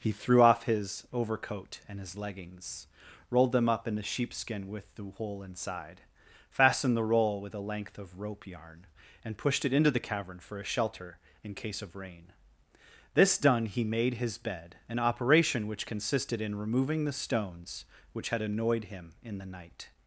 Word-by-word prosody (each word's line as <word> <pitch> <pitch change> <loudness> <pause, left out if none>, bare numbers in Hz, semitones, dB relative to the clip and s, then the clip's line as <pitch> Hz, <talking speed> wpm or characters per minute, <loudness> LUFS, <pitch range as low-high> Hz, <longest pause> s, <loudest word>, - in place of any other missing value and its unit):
He 110 - 0
threw 125 +4 +5
off 115 0 +8
his 105 -4 -2
overcoat 110 -4 -5
and 100 -1 -9
his 95 -2 -10
leggings; 90 -3 -9 0.4
rolled 125 +1 +5
them 125 -2 +3
up 115 -1 +1
in 110 - -2
the 105 - -4
sheepskin 105 -3 -4
with 105 0 -11
the 105 - -10
wool 100 0 -8
inside, 90 -2 -8 0.5
fastened 130 -1 +5
the 115 - +1
roll 110 -2 +2
with 100 +1 -11
a 105 - -6
length 105 +1 -7
of 95 -3 -13
rope 105 0 -9
yarn, 80 -1 -16 0.4
and 110 -2 -7
pushed 140 +3 +1
it 135 - +1
into 150 +2 +6
the 125 - +1
cavern 100 -5 -6
for 100 +4 -11
a 100 - -8
shelter 100 -7 -3 0.3
in 105 - -9
case 105 +1 -6
of 100 -2 -12
rain. 90 -3 -13 0.9
This 190 0 +7
done, 125 -5 +4
he 110 +3 -2
made 115 +3 +1
his 115 -2 -3
bed 90 -7 -8
an 115 +1 -3
operation 120 +1 +4
which 105 -1 -5
consisted 115 +3 -2
in 105 -1 -4
removing 130 +8 0
the 145 - -1
stones 100 -10 -4 0.3
which - - -5
had 115 -2 -1
annoyed 115 +1 0
him 90 -6 -13
in 105 -4 -8
the 95 - -11
night. 90 -2 -13
105 Hz, 180 wpm, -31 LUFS, 100-120 Hz, 0.9 s, off